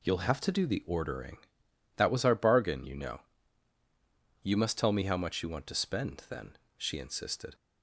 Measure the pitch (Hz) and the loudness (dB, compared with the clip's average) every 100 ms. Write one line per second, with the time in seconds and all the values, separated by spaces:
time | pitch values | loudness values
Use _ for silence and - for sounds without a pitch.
0 | - 92 92 139 - 190 170 95 - 85 | 2 0 2 0 0 0 0 -2 0 -2
1 | 78 65 65 - _ _ _ _ _ - | -2 -4 -8 -14 _ _ _ _ _ 2
2 | 104 127 127 113 - 123 98 69 65 69 | 2 4 2 4 6 6 4 -4 -6 -8
3 | 65 58 _ _ _ _ _ _ _ _ | -8 -10 _ _ _ _ _ _ _ _
4 | _ _ _ _ 98 101 110 - 110 104 | _ _ _ _ 0 2 2 2 2 2
5 | 95 92 87 - 85 80 - - - 98 | 0 -2 -2 -4 -6 -8 -6 -6 -4 -4
6 | 110 - - - 52 - _ _ - 73 | -4 -10 -12 -12 -12 -20 _ _ -6 -6
7 | 67 - - - - - _ _ | -8 -10 -8 -8 -10 -14 _ _